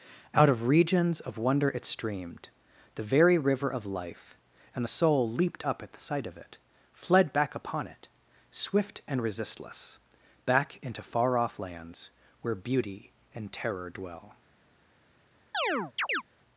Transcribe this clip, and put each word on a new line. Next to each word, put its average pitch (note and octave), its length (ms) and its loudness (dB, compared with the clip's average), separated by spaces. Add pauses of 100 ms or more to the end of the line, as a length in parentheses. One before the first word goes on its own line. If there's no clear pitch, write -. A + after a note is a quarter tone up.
(320)
Out D3 160 8
of A#2 180 0
regions E3+ 520 4
of A2+ 180 -8
wonder C3+ 320 2
it B2+ 160 -4
streamed, F#2+ 640 -6 (460)
the A2+ 80 -6
very D#3+ 340 6
river C3+ 340 2
of A#2+ 140 -4
life; F2+ 500 -6 (380)
and B2 100 -2
the A#2+ 140 -2
soul C#3+ 340 4
leaped D3 380 -2
up C#3 160 -2
at G#2+ 120 -14
the - 60 -20
sight C#3+ 280 -6
of F2+ 100 -12
it, - 220 -20 (340)
fled F3+ 400 4
back C#3+ 220 0
upon A#2+ 320 -6
it, - 220 -18 (420)
swift - 560 -2
and B2+ 160 -2
resistless, G#2 760 -6 (460)
back C3 380 2
into A2 200 -8
far B2 340 2
off A#2 220 -2
lands, E2+ 520 -12 (300)
where A2+ 140 -2
beauty A2 580 -4 (200)
and G#2+ 180 -8
terror F#2 380 -6
dwell. F2 460 -12 (2250)